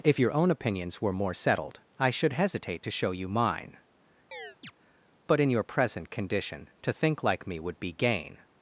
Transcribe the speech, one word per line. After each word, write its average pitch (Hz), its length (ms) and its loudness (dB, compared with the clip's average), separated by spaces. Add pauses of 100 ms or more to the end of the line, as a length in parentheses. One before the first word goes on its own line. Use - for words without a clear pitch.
If 147 160 6
your 120 140 4
own 170 180 4
opinions 95 520 -2
were 104 100 2
more 95 220 0
settled 85 460 -2 (180)
I 131 120 4
should 143 220 0
hesitate 120 540 -2
to 107 80 -6
show 104 220 -2
you 92 180 -6
mine; 107 480 0 (1500)
but 147 140 4
in 143 80 4
your 117 140 2
present - 480 -2
condition, 90 580 -4 (140)
to 120 100 0
think 160 300 0
like 101 240 0
me 87 120 -6
would 85 220 -6
be 90 120 -4
gain. 107 440 0 (240)